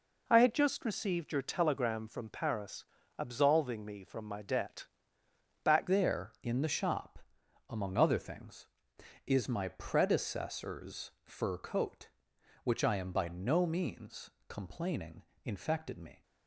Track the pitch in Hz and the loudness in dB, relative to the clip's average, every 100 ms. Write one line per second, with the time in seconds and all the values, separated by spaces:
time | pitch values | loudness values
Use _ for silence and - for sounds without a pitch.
0 | _ _ _ 226 240 - 285 - 233 - | _ _ _ 8 8 6 2 2 -6 -4
1 | 202 175 160 143 - - 160 135 120 110 | -2 -2 0 -4 -2 0 2 2 0 0
2 | 110 - 110 - 160 113 101 - - _ | -4 -8 -10 -4 -2 -2 -6 -12 -16 _
3 | _ - 135 120 143 160 131 113 104 104 | _ -10 -8 4 6 6 2 -4 -6 -8
4 | 92 117 107 104 101 127 101 - - _ | -8 -10 -6 -8 0 0 0 -8 -18 _
5 | _ _ _ _ _ _ - 151 - 196 | _ _ _ _ _ _ 2 2 4 2
6 | 147 85 98 _ 117 123 151 - 190 110 | 2 0 -4 _ -4 -2 -2 -2 -2 -2
7 | - - - _ _ _ _ 113 95 95 | -6 -18 -20 _ _ _ _ -4 0 4
8 | 160 104 - 87 107 - - _ _ - | 4 4 -2 -12 -14 -18 -20 _ _ -20
9 | - - - 135 117 110 95 - - 147 | -20 -20 0 2 2 0 -2 -6 0 2
10 | 190 175 - - 90 - - 82 - - | 4 2 0 -6 -6 -6 -6 -8 -8 -10
11 | - _ - - 107 87 - 196 139 - | -14 _ -20 -4 -2 -2 -2 -2 -2 -4
12 | - _ _ _ _ - - 117 123 101 | -20 _ _ _ _ -6 -2 2 2 2
13 | 92 95 85 87 101 165 175 165 151 - | 0 0 0 -2 2 2 2 0 -2 -6
14 | 104 - - _ _ - 90 - 180 131 | -14 -14 -18 _ _ -10 -10 -6 -2 -2
15 | 82 82 - _ - 101 - 156 - - | -6 -12 -20 _ -6 -4 -2 -4 -4 -10
16 | 82 - _ _ | -12 -16 _ _